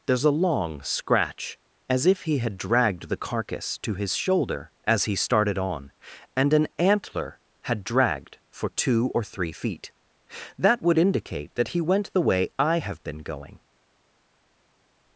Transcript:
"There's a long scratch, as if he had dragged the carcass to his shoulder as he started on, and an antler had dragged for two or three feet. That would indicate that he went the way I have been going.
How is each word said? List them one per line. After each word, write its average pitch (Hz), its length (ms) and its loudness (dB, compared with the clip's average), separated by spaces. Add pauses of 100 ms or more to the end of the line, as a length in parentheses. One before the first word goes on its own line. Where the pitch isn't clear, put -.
"There's 127 160 2
a 147 160 4
long 98 420 0
scratch, - 760 -2 (280)
as 131 200 2
if 190 160 2
he 151 160 0
had 113 180 -2
dragged 98 520 2
the 92 120 -2
carcass - 580 -4
to 110 140 -4
his 95 220 -2
shoulder 92 560 0 (160)
as 107 180 2
he 104 100 0
started 104 440 2
on, 80 320 -4 (440)
and 139 180 2
an 151 140 4 (120)
antler 175 600 0 (220)
had 110 220 -4
dragged 101 560 0 (100)
for - 200 -6
two 120 440 0
or 113 100 0
three 90 280 -4
feet. - 420 -6 (640)
That 214 240 2
would 165 160 4
indicate 120 580 0
that 120 140 0
he 175 140 -2
went 185 320 0
the 180 80 4
way 95 260 2 (100)
I 160 200 2
have 98 260 -6
been 78 160 -8
going. 73 400 -10 (1600)